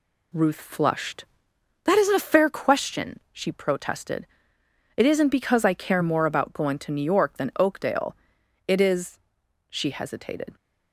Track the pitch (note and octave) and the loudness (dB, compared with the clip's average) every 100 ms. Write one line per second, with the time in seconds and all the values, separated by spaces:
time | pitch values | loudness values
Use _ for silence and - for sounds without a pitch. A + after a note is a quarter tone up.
0 | _ _ _ E3 D#3 D3+ - - D3 - | _ _ _ 0 0 0 -14 0 0 0
1 | - - - _ _ _ _ _ - G4+ | -10 -12 -20 _ _ _ _ _ 2 4
2 | G4+ G4 - D#4 D#4 - - C4+ - - | 4 0 4 4 4 2 2 2 0 -8
3 | - - _ - - - - C#3+ - - | -8 -12 _ -8 -8 -6 -4 -4 -4 -8
4 | - - - _ _ _ _ _ _ - | -8 -10 -10 _ _ _ _ _ _ 2
5 | B3+ D4+ D4 C4+ - B3 G#3+ F#3 - F#3 | 2 4 2 0 0 2 2 0 -2 0
6 | E3+ D#3+ D#3+ D3+ - - D3 C#3+ - D3 | 2 2 2 0 -2 -4 -4 -4 -6 -4
7 | C#3+ G3 D3 - C#3 - F#3+ - B2 - | 0 2 0 -2 -6 0 0 0 -4 -2
8 | - - _ _ _ _ - F#3+ G3 F3+ | -6 -10 _ _ _ _ -2 2 4 2
9 | F3 - _ _ _ _ _ - D3+ - | -4 -16 _ _ _ _ _ -6 -6 -6
10 | B2+ G#2+ - - - - _ _ _ | -10 -8 -10 -10 -12 -14 _ _ _